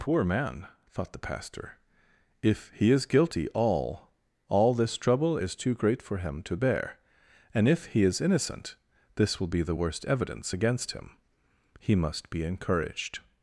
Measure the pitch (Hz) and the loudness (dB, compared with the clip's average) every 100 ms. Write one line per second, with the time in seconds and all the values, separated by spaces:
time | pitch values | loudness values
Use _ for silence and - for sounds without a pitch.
0 | - 165 90 101 - 67 92 _ _ - | 2 2 2 0 -2 -8 -16 _ _ -8
1 | 92 - - - - - - - _ _ | -8 -8 -8 -8 -10 -12 -14 -18 _ _
2 | _ _ _ _ 107 107 - - 104 135 | _ _ _ _ 0 0 -6 2 4 4
3 | - 131 165 - 73 - 113 85 60 - | 4 2 2 -2 -4 0 0 0 -2 -8
4 | _ _ _ _ _ 98 113 120 113 - | _ _ _ _ _ 4 4 4 0 0
5 | - 127 165 151 90 - 127 120 107 113 | 0 2 2 0 -4 -4 -2 2 0 0
6 | - 98 87 73 - 87 131 98 - - | -4 -6 -4 -6 -6 -2 0 0 -4 -12
7 | _ _ _ _ _ 117 110 170 - - | _ _ _ _ _ 2 4 2 2 4
8 | 95 - 165 175 - - - - _ _ | 4 4 0 0 0 -8 -14 -18 _ _
9 | _ - 107 - 90 87 82 82 85 - | _ 0 0 2 -2 0 0 -2 -2 -4
10 | - 135 95 58 - 90 110 123 - - | -4 -2 -2 -6 -8 -2 0 0 -6 -10
11 | - _ _ _ _ _ _ - - 98 | -14 _ _ _ _ _ _ -8 2 2
12 | 78 - - 82 80 92 - 87 65 - | 2 -4 -8 -6 -4 -6 -2 0 -2 -8
13 | - - _ _ | -10 -12 _ _